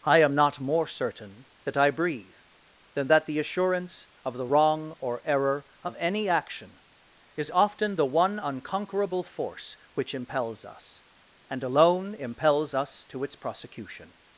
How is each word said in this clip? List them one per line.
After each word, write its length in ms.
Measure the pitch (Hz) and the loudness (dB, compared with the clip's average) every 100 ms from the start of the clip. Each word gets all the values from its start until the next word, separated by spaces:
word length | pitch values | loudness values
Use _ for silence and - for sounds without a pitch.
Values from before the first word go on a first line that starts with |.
I 200 | 151 160 | 6 6
am 100 | 147 | 6
not 260 | 143 147 - | 6 2 2
more 280 | 131 160 156 | -2 -2 0
certain 580 | - 123 - 104 104 - _ | -2 -2 -4 -16 -18 -20 _
that 140 | - 143 | -4 2
I 140 | 143 | 2
breathe, 440 | 127 175 131 92 - - _ _ _ _ | 2 -2 -2 -10 -20 -20 _ _ _ _
than 120 | - 135 | -6 4
that 200 | 156 156 | 4 4
the 100 | 151 | -2
assurance 720 | 147 - 185 180 180 - - _ | -2 0 0 0 -4 -8 -8 _
of 100 | 131 | -8
the 120 | 123 | -6
wrong 500 | 123 147 156 156 156 - | 2 4 4 2 -4 -8
or 220 | 131 120 | -6 -4
error 400 | 156 143 139 143 - - | 0 0 0 -2 -6 -10
of 140 | 175 - | -10 -4
any 300 | 170 208 208 | -2 -2 0
action 500 | 165 - - 98 - _ _ _ _ _ | 0 -2 -14 -14 -20 _ _ _ _ _
is 160 | - 147 | -6 0
often 460 | 175 202 - 208 185 | 2 2 2 -4 0
the 80 | |
one 340 | 139 147 185 208 | 2 2 2 0
unconquerable 840 | 151 131 - 196 202 196 196 185 | -6 -6 -6 -6 -4 -4 -2 -4
force 520 | 175 - 117 87 - - - | -6 -6 -6 -6 -8 -8 -8
which 200 | - 131 | -6 -4
impels 480 | 135 123 139 117 110 | -6 -4 -4 -4 -6
us, 400 | 98 - - - _ _ _ _ _ | -12 -12 -10 -10 _ _ _ _ _
and 160 | 131 | -6
alone 500 | 127 135 165 180 190 | 0 6 6 6 -4
impels 580 | 214 127 120 156 147 151 | -8 -10 2 2 4 0
us 300 | 135 143 - | -2 -2 -6
to 200 | - 131 | -6 -8
its 100 | 135 | -8
prosecution. 760 | - 123 - - - 101 - 80 _ _ | -6 -8 -8 -10 -12 -12 -14 -18 _ _